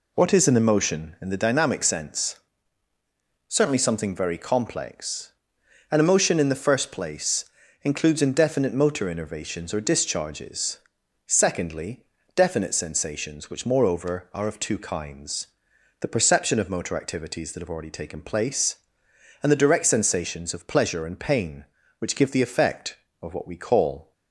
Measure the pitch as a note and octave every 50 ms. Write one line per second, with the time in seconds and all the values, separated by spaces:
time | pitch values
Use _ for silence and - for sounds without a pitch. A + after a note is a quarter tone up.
0 | _ _ _ - F3+ F3 - F#3 - D3 B2+ A2+ A2+ A2+ G#2+ G2+ - - - D#2
1 | D#2+ D#2+ E2 _ - F#2+ G2 F#2+ A2 A2 A#2+ D3 D#3+ C#3 G#2 - - - F#2+ E2
2 | D2+ C#2+ - - - - - _ _ _ _ _ _ _ _ _ _ _ _ _
3 | _ _ _ _ _ _ _ _ _ _ - - A3 D#3 C3+ B2 - B2+ A2+ G#2+
4 | A2 G2+ F#2 F2 F#2+ F2 E2+ E2+ - - C3+ B2 A#2 - - D2+ C2 A#1 - -
5 | - - - - - - _ _ _ _ _ _ _ _ _ _ _ _ D#3 D#3
6 | D#3 E3+ F#3+ G3 F#3+ - F3+ D#3+ C#3+ C#3 C3 - - D3 C#3 B2+ - - - -
7 | F2+ D#2+ D2+ D2+ - - - - - - _ _ _ _ _ _ _ C#3+ C#3+ -
8 | - D#3+ D#3 D3 D3 C3+ B2+ D#3+ D#3+ D3 - D3+ C3+ B2+ G2+ C3 D3 D3+ D3 -
9 | G#2 F2+ E2+ E2+ D#2+ D2+ E2+ D#2 D#2 - - F2 E2+ E2+ - G#2+ G#2+ F3 E3+ D#3
10 | - - - F2 D2+ D#2 D2 - - - - - - - - - _ _ _ _
11 | _ _ _ _ _ - - - G#3 - - - F2+ E2 D#2+ D#2+ D#2+ G2 B2 _
12 | _ _ _ _ _ _ _ - F#3 F3+ - - F#2+ - - - F2+ D#2+ D2+ -
13 | - D#2 D2+ D2 - D2+ D2 D2 - - - - - A#2+ B2+ C3+ B2 F#2+ F2 F2
14 | - F2 F2+ F2+ - _ - F#2 G#2 G#2+ G2+ - - - G#2+ F#2 - - F#2 D#2+
15 | D2+ D2 C#2 C#2 D2 D2 - - - _ _ _ _ _ _ _ _ _ _ _
16 | - - - A2+ - - F3+ E3 - - C#3+ G#2+ G2 E2+ F#2 F2+ E2+ - F2+ D#2+
17 | - - - E2 D#2+ E2 - E2+ D#2+ - - F2 E2+ E2 E2 D#2+ D#2 D#2+ - -
18 | - - - D2+ - - - G#2+ A2 C#3+ - - - - - _ _ _ _ _
19 | _ _ _ _ _ - - _ - D3 D3 C3+ C#3+ C#3+ D#3+ - - - - A2+
20 | G2+ - - F2+ E2+ - - E2+ E2+ - - F2 _ - - D3 A#2+ - - E2
21 | D#2+ E2 F#2 - - - D3 B2 F#2 D#2+ C#2+ C#2 C#2 _ _ _ _ _ _ _
22 | A2+ G#2+ - - C#3 C3 - C3 B2 - - - D3 F#2 - - - - - _
23 | _ _ _ _ - E2+ E2+ E2 - E2+ F2 F2 - - B2 G#2+ E2+ C#2+ C#2 C#2
24 | - _ _ _ _ _